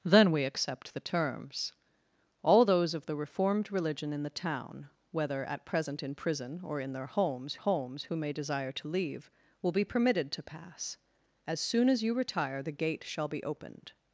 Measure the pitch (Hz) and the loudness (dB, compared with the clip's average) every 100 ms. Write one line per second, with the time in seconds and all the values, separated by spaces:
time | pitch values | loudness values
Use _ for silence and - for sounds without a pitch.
0 | 175 202 196 156 135 - - 131 - 139 | 8 8 8 6 0 -2 -4 -6 -10 -10
1 | - 175 147 113 139 - - _ _ _ | -2 0 0 -4 -10 -8 -8 _ _ _
2 | _ _ _ _ 151 208 220 180 170 160 | _ _ _ _ 6 8 8 6 4 -2
3 | - 151 147 - 190 208 208 196 160 147 | -4 -4 -4 0 2 2 0 -2 -2 -4
4 | 151 147 147 - 175 139 - 135 143 _ | -4 -4 -4 -4 -4 -4 -6 -14 -16 _
5 | _ 160 147 135 131 143 - 170 151 143 | _ -4 -2 -2 -4 -6 -2 -2 -2 -6
6 | 135 143 170 143 127 170 170 147 135 131 | -6 -4 -2 -2 -6 -8 -6 -4 -4 -6
7 | 135 - 180 127 139 - 202 175 127 139 | -4 0 0 0 -8 -4 0 0 -2 -8
8 | - 165 151 143 143 139 135 - 147 180 | -6 -4 -2 -4 -2 -2 -2 -6 -4 -2
9 | 165 135 - _ _ _ 175 170 202 247 | -2 -6 -12 _ _ _ 0 0 0 2
10 | 240 196 139 - - 160 180 - - - | 4 2 0 -6 -10 -14 -16 -12 -12 -12
11 | _ _ _ _ - 160 - 233 254 254 | _ _ _ _ -6 -4 0 4 4 4
12 | 220 240 247 185 139 135 143 147 160 156 | 2 0 -2 -2 -2 -2 -6 -2 -2 -2
13 | - - 151 151 - 151 - - - _ | -6 -4 -4 -4 -6 -6 -10 -16 -20 _
14 | _ | _